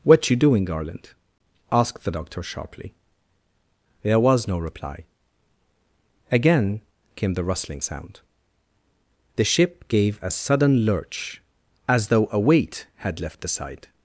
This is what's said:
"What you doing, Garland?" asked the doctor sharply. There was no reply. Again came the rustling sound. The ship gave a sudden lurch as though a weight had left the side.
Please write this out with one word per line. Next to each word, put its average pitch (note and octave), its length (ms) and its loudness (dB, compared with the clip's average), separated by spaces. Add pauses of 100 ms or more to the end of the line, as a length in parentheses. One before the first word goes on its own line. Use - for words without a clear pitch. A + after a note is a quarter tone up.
"What D#3 260 6
you B2+ 60 4
doing, B2 300 4
Garland?" D#2 440 -8 (600)
asked A#2+ 320 0
the G2 80 -4
doctor E2 320 -10
sharply. - 500 -12 (1080)
There A2 160 2
was A#2+ 300 2
no F#2 100 -2
reply. D#2 460 -10 (1300)
Again A#2+ 480 2 (360)
came F#2+ 180 -2
the F2+ 100 -4
rustling E2+ 380 -6
sound. - 400 -12 (1160)
The A2 80 2
ship - 440 0
gave G#2 340 2
a F#2 80 -6
sudden C#3 540 2
lurch - 580 -4 (440)
as A#2+ 220 0
though A2 260 2
a G#2 80 0
weight C#3 460 2 (120)
had E2 220 -6
left D#2+ 220 -10
the - 60 -8
side. C#2 400 -10 (160)